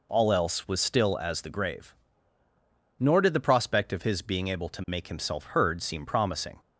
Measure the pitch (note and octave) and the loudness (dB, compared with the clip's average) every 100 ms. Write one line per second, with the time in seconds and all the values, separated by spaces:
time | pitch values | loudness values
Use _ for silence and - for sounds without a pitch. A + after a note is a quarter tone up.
0 | _ A2 A2 F#2+ F2 - - F#2 - B2+ | _ 2 4 4 2 -4 -4 -2 0 2
1 | G#2 D2 E2+ E2 D2+ G2+ F#2 C#2+ - _ | 2 0 -2 -6 -6 -4 -4 -4 -14 _
2 | _ _ _ _ _ _ _ _ _ _ | _ _ _ _ _ _ _ _ _ _
3 | C3+ F3 F#3+ D#3 D3 B2+ - G#2+ - F#2 | 4 4 4 2 4 4 4 0 0 -4
4 | A2+ F#2+ - F#2 F#2+ F#2 E2+ - F2+ F2 | -2 -2 -2 -2 -2 -4 -6 -8 -6 -6
5 | - E2 - D2 - E3 F#2+ E2+ - E2 | -6 -8 -4 -6 -2 0 0 0 -6 -8
6 | D#2 A#2 G2+ D#2+ - - _ | -2 0 0 -2 -8 -12 _